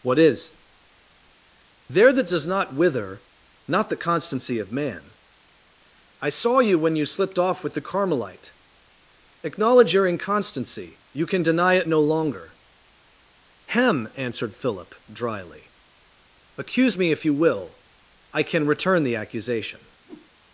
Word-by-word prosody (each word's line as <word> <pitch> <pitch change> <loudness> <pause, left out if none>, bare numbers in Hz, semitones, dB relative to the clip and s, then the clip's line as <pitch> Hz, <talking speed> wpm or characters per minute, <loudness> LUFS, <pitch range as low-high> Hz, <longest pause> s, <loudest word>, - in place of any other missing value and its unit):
"What 125 +3 0
is 160 - +4 1.3
there 260 - +7
that 265 -1 0
does 170 -3 -1
not 190 -6 -2
wither? 130 - -1 0.4
not - - 0
the - - -4
constancy 135 -7 -2
of 105 -2 -8
man? 135 -2 -6 1.1
I 145 - -2
saw 235 - +5
you 205 -10 +4
when 160 0 0
you 150 -1 -1
slipped 190 +6 -1
off 180 -1 0
with 150 - -7
the 150 - -4
Carmelite. 175 -7 -4 0.9
Acknowledge 230 -2 +5
your 195 0 +4
inconstancy 175 - -3
you 165 +5 -3
can 190 -3 -1
deny 170 +3 +3
it 185 -2 +1
no 160 -1 +2
longer." 155 -2 -2 1.1
"Hem," 220 - +1
answered 120 -5 -5
Philip, - - -7 0.2
dryly, 105 -7 -9 0.9
"accuse 250 -6 +1
me 180 -4 +1
if 155 +1 -2
you 150 - +2
will, 485 - 0 0.6
I - - 0
can 165 -5 -1
return 175 +3 +3
the 120 -4 -1
accusation." 110 +1 -6
160 Hz, 130 wpm, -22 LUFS, 130-185 Hz, 1.3 s, there